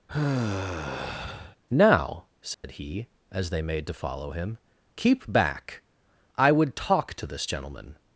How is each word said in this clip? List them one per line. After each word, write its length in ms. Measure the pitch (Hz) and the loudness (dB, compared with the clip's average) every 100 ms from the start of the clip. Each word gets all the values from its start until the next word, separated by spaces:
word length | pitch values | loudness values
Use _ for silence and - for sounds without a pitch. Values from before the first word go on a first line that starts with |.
| _ 147 143 135 113 98 95 82 73 67 71 - - - - _ _ | _ -2 0 0 0 -2 -4 -6 -6 -6 -8 -8 -10 -12 -16 _ _
"Now," 540 | 131 214 107 67 80 - _ | 6 8 6 2 -8 -16 _
said 380 | - - - - | -12 -12 -12 -10
he, 300 | 73 92 120 _ _ | -6 -6 -8 _ _
as 220 | 95 90 | -4 -2
they 100 | 82 | -2
made 240 | 80 80 73 | 0 -2 -4
to 80 | |
follow 380 | 82 69 67 71 | -6 -6 -6 -6
him, 260 | 78 90 117 _ _ _ | -4 -6 -8 _ _ _
"keep 340 | - 233 262 - | 0 2 2 2
back. 540 | 98 78 69 - - _ _ _ _ _ - | 2 2 -2 -12 -18 _ _ _ _ _ 4
I 160 | 139 | 6
would 240 | 151 151 - | 6 4 0
talk 380 | - 185 - | 0 0 0
to 120 | - 78 | -10 -8
this 200 | 73 | -8
gentleman. 560 | - 71 69 62 53 80 _ | -6 -6 -6 -10 -14 -18 _